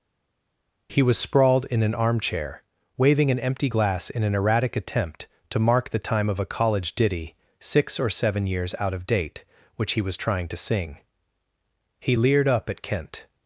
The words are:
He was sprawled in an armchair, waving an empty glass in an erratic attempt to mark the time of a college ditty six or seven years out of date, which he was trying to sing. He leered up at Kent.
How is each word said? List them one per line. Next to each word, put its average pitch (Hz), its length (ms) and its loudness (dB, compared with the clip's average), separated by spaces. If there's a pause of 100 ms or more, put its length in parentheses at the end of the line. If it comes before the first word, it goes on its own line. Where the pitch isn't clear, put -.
(920)
He 139 120 2
was 123 140 4
sprawled 131 500 4
in 117 160 0
an 107 120 2
armchair, 107 680 -2 (340)
waving 139 340 4
an 127 80 0
empty 127 300 -2
glass 104 420 0
in 110 140 -2
an 104 100 2
erratic 107 420 2
attempt - 520 -4 (240)
to - 80 0
mark 117 320 2
the 113 80 -2
time 104 320 0
of 95 80 -2
a 98 80 -2
college 107 480 -2
ditty 90 400 0 (240)
six - 400 0
or 127 100 0
seven 101 380 0
years 92 320 -2
out 98 160 -2
of 90 100 -8
date, 92 400 -2 (320)
which - 160 -2
he 113 80 0
was 95 160 -4
trying 92 320 -2
to - 80 -6
sing. 85 400 -2 (1040)
He 123 180 0
leered 135 320 4
up 123 220 0
at - 140 -8
Kent. - 440 -8 (200)